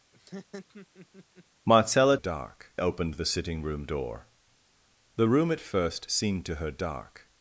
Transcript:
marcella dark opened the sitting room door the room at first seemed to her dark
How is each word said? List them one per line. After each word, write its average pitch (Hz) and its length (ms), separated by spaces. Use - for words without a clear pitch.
marcella 131 480
dark 76 640
opened 85 360
the 82 100
sitting 82 380
room 73 240
door 64 400
the 113 120
room 151 220
at 160 100
first - 500
seemed 98 360
to 82 100
her 78 140
dark 71 560